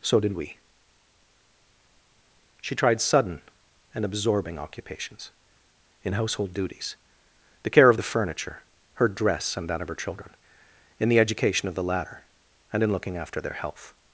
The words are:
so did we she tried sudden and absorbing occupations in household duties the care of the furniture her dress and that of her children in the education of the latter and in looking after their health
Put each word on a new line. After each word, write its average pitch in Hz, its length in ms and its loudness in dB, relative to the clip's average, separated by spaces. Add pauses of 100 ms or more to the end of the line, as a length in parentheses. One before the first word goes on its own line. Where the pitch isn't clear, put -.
so - 180 2
did 101 140 0
we 80 240 -8 (2000)
she - 160 -6
tried 117 260 2
sudden 101 400 2 (520)
and 110 100 -4
absorbing 101 540 -2
occupations - 720 -12 (720)
in 95 100 -2
household 104 400 -4
duties - 420 -6 (680)
the - 60 -2
care 131 200 10
of 113 80 6
the 107 60 -6
furniture 90 600 -4 (320)
her 120 140 2
dress 95 480 0
and 87 120 -6
that 85 140 -4
of 80 60 -8
her 82 60 -8
children - 360 -10 (680)
in 110 100 2
the 117 100 6
education 107 500 2
of 87 60 -6
the 90 100 -4
latter 90 400 -4 (480)
and 107 100 2
in 107 100 4
looking 92 240 -4
after 82 240 -8
their - 140 -8
health - 400 -10 (200)